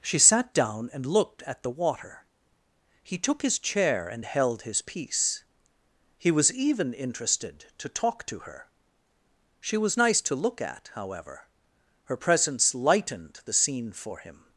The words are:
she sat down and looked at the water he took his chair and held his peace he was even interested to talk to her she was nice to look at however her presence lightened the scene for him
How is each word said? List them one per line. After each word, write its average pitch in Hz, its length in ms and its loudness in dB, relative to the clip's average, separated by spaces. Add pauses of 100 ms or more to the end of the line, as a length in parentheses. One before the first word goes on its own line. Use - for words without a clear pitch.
she - 160 -2
sat 226 360 6
down 113 400 0
and 135 120 -6
looked 185 380 2
at - 200 -10
the 127 60 -4
water 135 560 -4 (760)
he 185 140 -8
took 285 240 -2
his - 180 0
chair 131 480 0
and 117 180 -10
held 123 380 0
his - 200 -4
peace - 640 -4 (760)
he 175 140 4
was 151 220 4
even 247 400 0
interested 117 720 -4 (120)
to - 100 -12
talk - 400 -4
to 95 120 -10
her - 280 -16 (920)
she - 180 -4
was 214 200 0
nice 233 240 4
to - 140 -2
look 185 260 -2
at - 320 -8
however 95 540 -10 (560)
her 127 120 -4
presence 156 580 2
lightened 127 720 0
the 110 80 -6
scene 120 380 0
for 95 280 -12
him - 260 -20 (100)